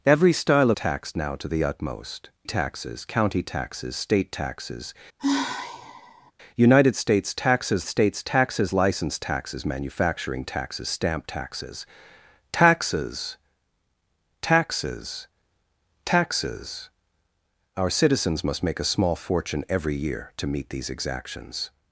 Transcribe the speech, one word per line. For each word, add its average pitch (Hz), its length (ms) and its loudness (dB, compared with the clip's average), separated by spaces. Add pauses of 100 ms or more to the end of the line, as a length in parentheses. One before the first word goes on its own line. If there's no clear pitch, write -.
Every 156 280 8
style 143 380 4
taxed - 460 -2
now 71 200 -2
to 80 120 -8
the 80 160 0
utmost. 67 640 -6 (140)
Taxes, 67 640 -6
county 104 380 2
taxes, 65 560 -6
State - 340 2
taxes, 64 600 -8 (1600)
United 127 400 8
States - 380 2
taxes 120 520 0
States - 360 0
taxes, 127 480 2
license 95 480 2
taxes, 67 460 -6
manufacturing 69 800 -2
taxes, - 420 -8
stamp 80 400 -2
taxes, - 580 -10 (680)
taxes! 82 840 2 (1040)
taxes! - 840 -2 (760)
taxes! - 840 -2 (840)
Our 92 140 0
citizens 95 560 2
must 71 180 -2
make 82 160 -2
a 80 60 -4
small 87 320 0
fortune 80 500 -2
every 78 300 -2
year 71 400 -6
to 76 100 -4
meet 71 220 -4
these 65 200 -8
exactions. 64 840 -8 (200)